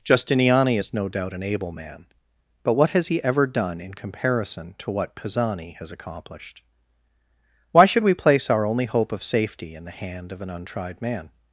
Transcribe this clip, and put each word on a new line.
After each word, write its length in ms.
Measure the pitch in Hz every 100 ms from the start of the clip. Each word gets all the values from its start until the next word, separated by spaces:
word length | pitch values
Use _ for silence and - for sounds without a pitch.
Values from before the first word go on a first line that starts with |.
"Giustiniani 760 | - 127 - 131 127 127 131 110
is 160 | -
no 160 | 113 98
doubt 240 | 98 92
an 100 | 90
able 300 | 98 104 90
man; 340 | 82 78 - - _ _ _ _ _
but 120 | -
what 160 | 120 156
has 180 | 185 170
he 140 | 165
ever 240 | 131 139 135
done 340 | 127 92 85
in 140 | 92
comparison 800 | 95 104 - 127 123 101 - 82 -
to 120 | -
what 240 | 101 95
Pisani 580 | - 104 123 113 92 82 -
has 120 | 82
accomplished? 720 | 85 90 82 - 78 - - _ _ _ _ _ _ _ _ _ _ _
Why 140 | 165
should 180 | 196 233
we 120 | 214
place 340 | 180 156 139 -
our 160 | 110
only 200 | 107 117
hope 280 | 123 120 110
of 100 | 101
safety 520 | - 120 107 - 82
in 100 | 80
the 60 | 87
hand 420 | - 95 90 90
of 80 | 92
an 80 | 95
untried 520 | 87 87 - 90 90
man? 300 | 120 113 78 _ _